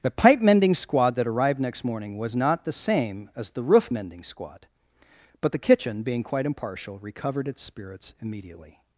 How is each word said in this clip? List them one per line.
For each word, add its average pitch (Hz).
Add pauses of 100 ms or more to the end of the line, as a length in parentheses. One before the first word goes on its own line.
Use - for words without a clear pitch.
The -
pipe 247
mending 202
squad 127
that 120
arrived 127
next 127
morning 107
was 113
not 143
the 160
same 110
as 113
the 127
roof 170
mending 90
squad; - (720)
but 151
the 143
kitchen, 113
being 120
quite 135
impartial, 101
recovered 135
its 135
spirits -
immediately. 92 (200)